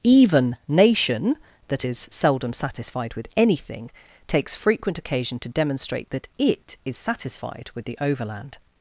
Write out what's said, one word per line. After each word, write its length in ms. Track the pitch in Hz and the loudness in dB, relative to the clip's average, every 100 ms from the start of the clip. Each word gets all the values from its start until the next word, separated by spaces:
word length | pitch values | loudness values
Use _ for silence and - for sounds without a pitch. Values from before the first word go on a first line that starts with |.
Even 520 | 240 269 240 151 127 120 - | 8 8 8 6 2 -2 0
Nation, 680 | 156 220 220 - 113 190 302 - _ - | 4 6 4 0 0 -2 -4 -8 _ -8
that 180 | 139 | -4
is 240 | 127 120 - | -2 -2 -2
seldom 440 | - 156 135 127 | 2 2 2 -2
satisfied 640 | 117 143 - - 127 117 | -2 -4 -6 -6 -6 -8
with 120 | - - | -8 -6
anything, 560 | - 226 156 - 107 117 - - _ - | 2 2 2 -4 -14 -14 -20 -20 _ -2
takes 280 | 156 - | -2 -2
frequent 440 | - - 226 - 180 | -2 -2 0 -4 -6
occasion 400 | - 131 120 123 | -4 -4 -4 -8
to 100 | 123 | -6
demonstrate 640 | 156 151 135 - 127 - | -2 -2 -2 -4 -8 -6
that 180 | 135 - - | -10 -10 -2
it 380 | 269 - - - | 0 0 -6 -8
is 140 | - - | -4 -2
satisfied 720 | - 233 - - 120 - - | -2 -4 -4 -4 -6 -12 -12
with 100 | - | -12
the 120 | 113 117 | -10 -4
Overland. 580 | 143 131 110 104 139 - _ _ | -4 -2 -6 -10 -14 -20 _ _